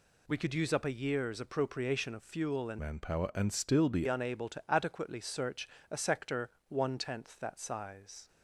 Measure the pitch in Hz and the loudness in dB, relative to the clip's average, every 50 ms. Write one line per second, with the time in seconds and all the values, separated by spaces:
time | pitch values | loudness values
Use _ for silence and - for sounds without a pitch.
0 | _ _ _ _ _ - 147 139 - 147 131 160 160 147 156 143 - 147 131 113 | _ _ _ _ _ -4 -2 0 0 0 2 2 2 4 4 2 2 0 -4 -2
1 | 131 139 143 139 127 117 107 104 123 - - 156 143 135 - 131 123 127 139 131 | 0 0 2 2 0 -2 -2 -6 -8 -4 0 0 0 0 0 -2 0 2 2 0
2 | - 131 113 110 - - - 160 160 151 143 135 123 113 110 95 76 76 73 78 | 0 -4 -6 -10 -12 -8 -2 -2 0 0 0 0 0 -2 -4 -4 -4 -4 -4 -4
3 | - - 82 82 87 - - 98 101 101 - - - - 135 151 160 139 113 87 | -2 0 2 2 2 0 2 2 2 2 2 0 2 4 6 6 6 6 4 2
4 | 82 127 127 127 123 123 123 110 117 113 - - - - 143 160 160 160 - - | 2 2 2 0 0 -2 -2 -4 -4 -6 -6 -10 0 4 4 4 4 2 -4 -6
5 | 165 - 120 120 - - - - 127 123 - - - - - - - _ - - | -6 -6 -6 -8 -8 -6 -4 -2 -2 -2 -4 -6 -10 -12 -14 -20 -10 _ -6 -2
6 | - - 156 - - - 143 123 120 - _ _ _ _ 147 135 131 131 131 123 | 2 2 2 2 0 -2 -2 -2 -2 -4 _ _ _ _ 2 2 2 2 0 -4
7 | - - 127 113 - - - - 127 110 - - - - 123 107 104 98 98 98 | -4 -6 -6 -6 -8 -14 -10 -8 -8 -8 -6 -8 -6 -6 -4 -4 -4 -8 -12 -14
8 | 101 - - - - _ _ _ | -16 -16 -16 -18 -18 _ _ _